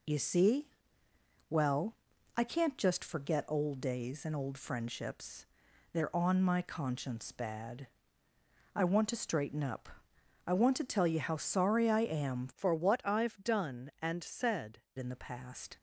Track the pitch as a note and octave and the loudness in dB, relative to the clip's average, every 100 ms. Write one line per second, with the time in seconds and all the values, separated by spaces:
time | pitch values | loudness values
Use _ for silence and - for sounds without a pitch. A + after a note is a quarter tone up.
0 | - D3+ - F3 F#3+ C4+ - _ _ _ | -2 -2 2 4 6 4 -4 _ _ _
1 | _ _ _ _ _ D#3 D3 C#3 G#3 - | _ _ _ _ _ 2 4 2 -2 -8
2 | _ _ _ - A#3+ E4 E4 - F#3+ F3 | _ _ _ -4 -2 2 0 2 0 0
3 | - D3+ C#3 D3+ - D3+ D3+ C3+ C3+ B2+ | -4 -6 0 -2 0 -2 0 -2 -2 -2
4 | A#2+ D3 D#3+ D3+ C3+ C3+ - B2 A#2 - | -4 -6 -4 -4 -4 -6 -4 -4 -2 -4
5 | A2+ - - - - _ _ - _ E3+ | -6 -8 -14 -16 -20 _ _ -20 _ -2
6 | D#3 F3 F3 F#3 F#3 F3+ - - C3+ B2 | 0 2 2 4 4 2 -2 -4 -2 -2
7 | C3+ A#2 - - A2+ G#2+ A2+ B2 C3+ _ | -4 -6 -8 -6 -6 -6 -8 -10 -12 _
8 | _ _ _ _ _ _ _ - F3+ G3+ | _ _ _ _ _ _ _ 0 4 4
9 | A3 A#3+ - D#3 C#3+ D3+ C#3 - - - | 2 -2 0 0 0 -2 -2 -4 -10 -20
10 | _ _ _ _ - F3+ B3 C4 C4+ G#3 | _ _ _ _ -2 4 4 2 0 2
11 | F3 D#3+ C3+ D#3 - G3 F#3+ A3+ A3+ A3 | 2 2 0 -4 0 2 4 4 4 2
12 | A3+ D#3 C#3 B2+ B2+ - F#3+ D#3+ F3 A#3 | 2 0 0 -2 -4 -2 0 4 4 2
13 | - G#3+ A#3 - G3 A3 D#3+ B2 B2+ _ | 2 0 0 -2 0 0 0 -6 -10 _
14 | E3 E3+ - - A#3+ G3 A2 - _ - | -4 -4 -6 -2 0 0 -4 -12 _ -8
15 | B2 B2+ - B2 B2+ B2+ - - | -6 -6 -8 -8 -8 -12 -14 -16